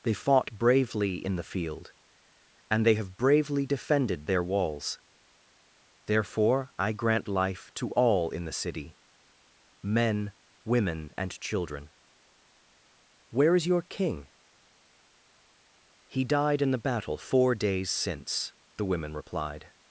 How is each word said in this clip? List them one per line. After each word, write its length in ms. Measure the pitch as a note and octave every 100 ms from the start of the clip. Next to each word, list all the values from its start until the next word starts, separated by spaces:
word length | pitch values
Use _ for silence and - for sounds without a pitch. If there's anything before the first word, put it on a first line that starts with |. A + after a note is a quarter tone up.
They 100 | A#2+
fought 380 | G#2+ - C3+ -
bravely 720 | G#2+ A#2 C3+ B2+ A2 G2+ F2+
in 120 | -
the 140 | F2+ -
field, 440 | F#2+ E2 D2+ F2 _ _ _ _ _ _ _ _
and 160 | A2
they 100 | A2+
have 220 | A2 G2 F#2
bravely 500 | C3 D3+ C#3+ C#3+ C3+
defended 580 | C3+ - C#3+ A#2+ E2+
their 180 | D2+ F#2
walls; 560 | F2 G2 E2+ D2 - - _ _ _ _ _ _ _ _ _ _ -
therefore 680 | G#2+ G#2+ - G#2+ C3+ B2+ -
I 120 | G2+
grant 360 | G#2+ A2+ A2 A2
life 440 | F#2+ F#2+ F#2 -
to 160 | - A#2
all 400 | - B2 G2 E2
in 140 | E2+
the 120 | E2 -
city 400 | F2+ D#2 D2+ _ _ _ _ _ _ _ _ _
men, 500 | G2+ A2+ A#2 G#2 G2+ - _ _
women, 460 | A2 A#2+ F#2+ D#2+ D2+
and 240 | - F#2 -
children. 520 | - G#2 E2 C#2+ D2+ _ _ _ _ _ _ _ _ _ _ _ _ _ _
Where 260 | A#2 D3+
is 120 | F3+ D#3+
your 160 | F3
king?" 440 | - - F#3 D#2+ C#2 _ _ _ _ _ _ _ _ _ _ _ _ _ _ _ _ _ _
"He 180 | C3
died 380 | B2+ D3 D3 D3
in 80 | C#3
the 140 | B2+
battle 320 | C3+ A#2+ - D#2
four 360 | - C3 B2+
days 380 | A2+ G#2 F#2+ F#2+
since," 640 | - - D2 C2+ - - _ _ -
the 80 |
women 280 | G2 F2 D2+
replied. 600 | D2+ - E2+ D2+ D2 - _ _